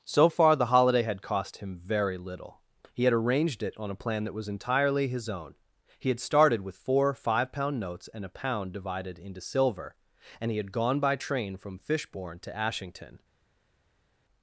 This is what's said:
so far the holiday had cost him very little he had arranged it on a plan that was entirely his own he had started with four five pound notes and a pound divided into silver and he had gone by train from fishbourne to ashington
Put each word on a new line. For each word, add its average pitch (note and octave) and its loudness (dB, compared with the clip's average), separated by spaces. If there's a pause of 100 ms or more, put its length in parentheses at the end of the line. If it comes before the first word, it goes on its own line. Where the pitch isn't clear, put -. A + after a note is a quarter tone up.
so D#3 6
far D#3 6
the B2+ 2
holiday B2 6
had G#2 -2
cost - -4
him F#2+ -8
very G2 0
little F2+ -12 (320)
he B2 -2
had B2 6
arranged B2 2
it G2 -4
on G#2+ -6
a G2 -4
plan G#2+ -2
that G#2 -4
was G#2 -6
entirely C#3 0
his B2 -6
own E2 -8 (440)
he B2+ -2
had A#2 0
started D3 4
with F#2+ -8
four C#3 2
five A#2+ 0
pound C#3+ -4
notes F2+ -8
and G#2 -8
a F#2 -10
pound G#2 -6
divided F#2 -8
into F#2 -12
silver A#2+ -2 (440)
and A#2 -2
he G#2+ -2
had G2+ -4
gone A#2+ 0
by C#3 2
train A2+ -4
from F#2+ -10
fishbourne F#2 -6
to - -12
ashington F#2+ -6 (1200)